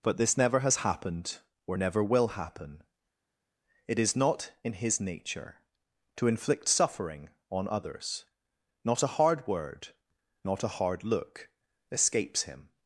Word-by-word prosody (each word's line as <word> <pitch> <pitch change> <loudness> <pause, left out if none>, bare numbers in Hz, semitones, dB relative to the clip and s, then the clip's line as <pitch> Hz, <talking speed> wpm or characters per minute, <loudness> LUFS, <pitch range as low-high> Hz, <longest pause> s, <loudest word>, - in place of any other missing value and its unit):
"But - - +1
this 115 +2 +4
never 130 +1 +5
has 135 -1 +5
happened 85 -2 -3 0.3
or 95 - -3
never 95 +3 +1
will 120 +2 +4
happen. 80 -6 -11 1.0
It 115 - -2
is 110 0 +4
not 135 +1 +1
in 115 - -4
his 115 +3 +1
nature 90 -5 -7 0.6
to 120 - +1
inflict 115 0 0
suffering 75 -1 +2 0.2
on 95 +1 -3
others. 105 -2 -5 0.6
Not 120 +3 +2
a 140 - +1
hard 160 +1 +4
word, - - -5 0.6
not 95 0 -2
a - - 0
hard 90 -2 -3
look, - - -4 0.4
escapes - - +3
him. - - -15
105 Hz, 140 wpm, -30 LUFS, 95-120 Hz, 1.0 s, never